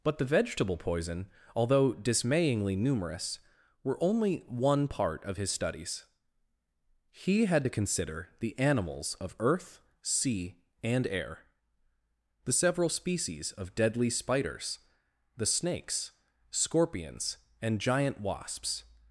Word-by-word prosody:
But 155 0 +1
the 140 - 0
vegetable 140 - +2
poison, 85 +3 -4 0.3
although 135 +3 +5
dismayingly 120 - +2
numerous, 105 - -1 0.4
were 135 +3 -2
only 200 -2 +3
one 140 +4 +2
part - - -2
of 100 0 -6
his 100 -2 0
studies. - - -4 1.0
He 210 +5 +2
had 155 -8 +3
to 125 - +1
consider 90 -6 -2
the 115 -2 -5
animals 130 -9 +1
of - - -10
Earth, - - 0 0.2
sea, 90 -8 0 0.2
and 125 +3 +1
air, 90 -2 -5 1.0
the 125 - 0
several 175 +3 +5
species 160 - -2
of 95 -1 -11
deadly 115 +2 +3
spiders, 125 +3 -1 0.6
the - - -3
snakes, - - +1 0.4
scorpions, 95 - +1 0.2
and 110 -2 -1
giant 130 0 +1
wasps. 95 -9 -4
120 Hz, 115 wpm, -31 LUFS, 95-145 Hz, 1.0 s, although